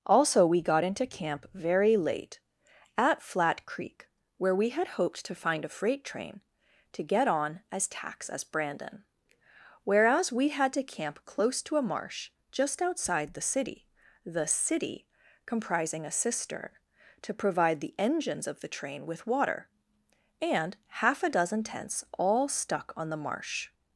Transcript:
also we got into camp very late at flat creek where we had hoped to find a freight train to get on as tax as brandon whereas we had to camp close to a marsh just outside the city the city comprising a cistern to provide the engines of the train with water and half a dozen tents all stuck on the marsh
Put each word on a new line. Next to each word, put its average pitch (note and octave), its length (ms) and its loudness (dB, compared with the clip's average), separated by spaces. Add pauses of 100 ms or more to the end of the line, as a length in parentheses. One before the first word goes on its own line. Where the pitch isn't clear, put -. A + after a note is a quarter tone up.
also G#3+ 420 8
we E3+ 140 4
got D#3+ 240 2
into G3 220 -2
camp D#3 480 -6
very F#3+ 420 4
late D3 440 -2 (560)
at C4+ 260 2
flat - 440 0
creek - 420 -12 (300)
where F#3 180 2
we A3 140 2
had D#4+ 180 -2
hoped - 380 -2
to F#3 80 -8
find D#3+ 320 -2
a - 80 -10
freight C#4 300 -2
train A#2 360 -10 (520)
to - 120 -6
get A3 240 4
on D#3+ 320 0 (100)
as F#3+ 160 -2
tax - 440 -10
as - 140 -8
brandon D3+ 600 -6 (800)
whereas A3+ 480 6
we C4 160 2
had C4+ 260 2
to C#4 80 2
camp D#3 420 -8
close A#3 380 0
to - 140 -4
a D4 60 4
marsh - 500 -4 (200)
just - 300 -2
outside F3 520 -2
the - 80 -8
city - 440 -2 (400)
the E3 220 -2
city - 580 0 (400)
comprising E3 600 -2
a D#3 60 -8
cistern - 580 -4 (520)
to - 100 -8
provide E3+ 480 2
the - 180 -8
engines A#3 500 0
of D3 120 -8
the - 80 -10
train C#3+ 380 -10
with E3 200 -10
water B3 420 0 (720)
and F#3+ 460 -2
half - 360 0
a F4 80 2
dozen G3+ 360 2
tents - 400 -8 (140)
all A3+ 280 4
stuck - 500 -4
on D#3+ 120 -4
the D#3+ 80 -4
marsh - 540 -6 (240)